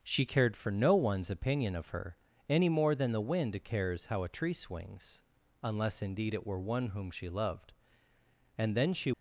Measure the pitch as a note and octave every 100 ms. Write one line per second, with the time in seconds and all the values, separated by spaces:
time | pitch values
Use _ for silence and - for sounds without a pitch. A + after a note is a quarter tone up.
0 | - - C3 C#3 B2 - A2 G2+ C3+ G3
1 | A#2 G2 F#2 G2 C3 C#3+ A2 F2 - F2
2 | F#2+ - _ _ - D3+ F3+ D#3 D3+ C#3+
3 | B2+ A2 G#2+ F3+ B2+ G2 - A2 F#2 F2
4 | - G#2 F2+ - E3 F3 - F2 F#2 G2
5 | - - _ _ _ _ A#2 G#2+ A2 -
6 | G2+ F#2+ A2 G#2 G#2 F#2+ F#2+ B2 A#2+ G2
7 | F#2 - F2+ F#2 G#2+ F2 - - _ _
8 | _ _ _ _ _ - A2+ G#2+ D3+ F3+
9 | C#3+ A#2+